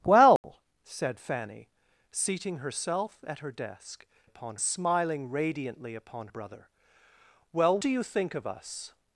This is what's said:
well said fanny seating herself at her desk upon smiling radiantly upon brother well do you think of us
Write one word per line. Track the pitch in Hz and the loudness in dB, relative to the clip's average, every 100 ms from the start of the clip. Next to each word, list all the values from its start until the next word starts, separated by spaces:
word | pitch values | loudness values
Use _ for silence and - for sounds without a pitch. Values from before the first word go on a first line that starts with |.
well | - 214 269 185 - - _ _ | 8 10 10 8 2 -20 _ _
said | - - 135 120 | -18 -6 -6 -6
fanny | - 131 107 110 113 _ _ _ _ | -6 -6 -6 -14 -20 _ _ _ _
seating | - - 185 196 160 | -6 -4 -4 -6 -6
herself | 139 - - 175 214 - - | -8 -6 -4 -4 -4 -10 -12
at | 143 | -10
her | 147 | -10
desk | 127 113 92 - - - _ | -8 -10 -10 -18 -20 -20 _
upon | _ - 120 104 | _ -16 -14 -6
smiling | - - 175 175 170 151 131 | -6 -2 0 2 0 -4 -4
radiantly | 139 160 151 131 117 120 113 | -2 -2 -4 -8 -8 -12 -12
upon | - 120 107 | -12 -14 -12
brother | 117 104 - - _ _ _ _ _ - _ _ | -12 -14 -16 -20 _ _ _ _ _ -20 _ _
well | 165 165 196 | 2 4 4
do | 277 | 2
you | 254 | 0
think | 139 208 180 | -2 -2 -2
of | 151 104 | -4 -8
us | - - - - _ _ | -10 -12 -14 -16 _ _